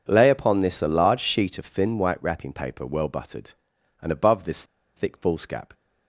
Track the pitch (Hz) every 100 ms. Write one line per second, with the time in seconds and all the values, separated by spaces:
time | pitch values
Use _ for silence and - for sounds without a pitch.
0 | - 104 131 135 117 98 95 - 78 80
1 | 90 123 - - 95 - - - 101 113
2 | 92 - 85 85 67 - 65 - 65 76
3 | 73 65 - 57 - _ _ _ _ _
4 | 80 73 107 110 85 78 - _ _ _
5 | - - 92 82 - 58 - - _ _